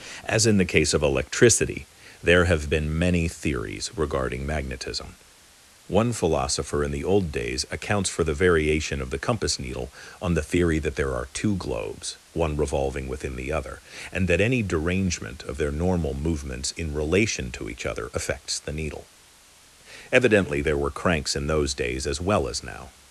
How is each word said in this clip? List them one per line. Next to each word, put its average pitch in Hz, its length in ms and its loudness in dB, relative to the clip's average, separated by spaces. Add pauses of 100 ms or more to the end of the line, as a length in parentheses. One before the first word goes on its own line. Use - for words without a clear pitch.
(240)
As 110 200 2
in 107 120 6
the 92 80 6
case - 280 2
of 76 100 2
electricity 69 840 4 (360)
there 87 220 6
have 78 240 2
been 78 320 0
many 87 300 2
theories 55 680 -4
regarding 69 500 -2
magnetism. 67 720 -6 (720)
One 110 240 2
philosopher 73 720 0
in 71 80 -2
the 71 140 -4
old 92 260 2
days 64 400 -4
accounts 101 380 -2
for - 160 0
the 78 80 0
variation 78 680 2
of 65 100 -6
the 71 80 -4
compass - 380 -2
needle 64 360 -8 (280)
on 87 140 2
the 80 80 2
theory 85 360 2
that 76 180 -2
there 67 180 -2
are 62 180 -6
two 104 220 -2
globes, - 640 -8 (140)
one 80 240 0
revolving 69 500 0
within 65 300 -6
the 64 160 -6
other, 71 280 -6 (300)
and 92 180 0
that 87 120 4
any 120 220 2
derangement 87 840 -2
of 67 140 -8
their 73 120 0
normal 82 420 0
movements 69 600 -4
in 80 200 -6
relation 76 600 0
to 55 160 -10
each - 160 -10
other 57 300 -6
affects - 440 -4
the - 140 -8
needle. 76 360 -6 (1000)
Evidently 101 520 6
there 73 140 2
were 71 140 0
cranks 80 440 0
in 69 100 -2
those 76 300 0
days 65 320 -4
as 71 120 -4
well 87 300 0
as 58 140 -6
now. 55 280 -14 (200)